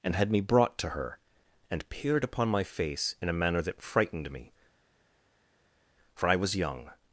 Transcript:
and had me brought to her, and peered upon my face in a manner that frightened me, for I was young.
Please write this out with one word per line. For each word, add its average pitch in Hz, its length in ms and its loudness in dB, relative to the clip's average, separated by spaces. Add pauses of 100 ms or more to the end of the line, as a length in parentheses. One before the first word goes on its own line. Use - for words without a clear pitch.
and 87 120 0
had 101 160 2
me 104 100 4
brought 117 380 4
to 82 100 -4
her, 65 300 -6 (500)
and - 200 -4
peered 147 340 -2
upon 120 260 0
my 101 140 2
face - 580 -4
in 87 80 -2
a 85 40 0
manner 85 280 2
that 85 200 -6
frightened 80 500 -2
me, 65 220 -14 (1600)
for - 140 0
I 90 80 6
was 92 200 0
young. 69 340 -4 (240)